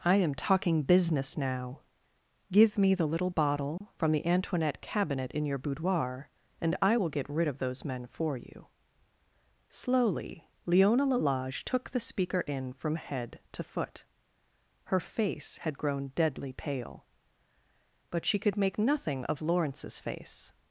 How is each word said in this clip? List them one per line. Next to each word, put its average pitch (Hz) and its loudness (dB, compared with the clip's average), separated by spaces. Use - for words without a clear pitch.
I 180 4
am 175 2
talking 170 2
business 160 2
now. 127 -4
Give 214 6
me 190 4
the 170 0
little 165 0
bottle 147 -2
from 156 2
the 156 2
Antoinette 170 0
cabinet 139 -2
in 151 0
your 143 0
boudoir, 135 -2
and - 0
I 208 4
will 208 0
get 139 -4
rid 156 0
of 135 -2
those 127 -4
men 127 -4
for 151 -2
you." - -14
Slowly 240 -2
Leona 202 4
Lalage 135 0
took - -2
the 247 -4
speaker 185 -2
in 131 -4
from 151 -2
head 131 -6
to - -8
foot. - -6
Her 185 2
face - -4
had 151 -4
grown 139 -2
deadly 143 0
pale. - -6
But 170 -2
she - 0
could 202 0
make 196 0
nothing 208 0
of 147 -2
Lawrence's 160 -2
face. - -10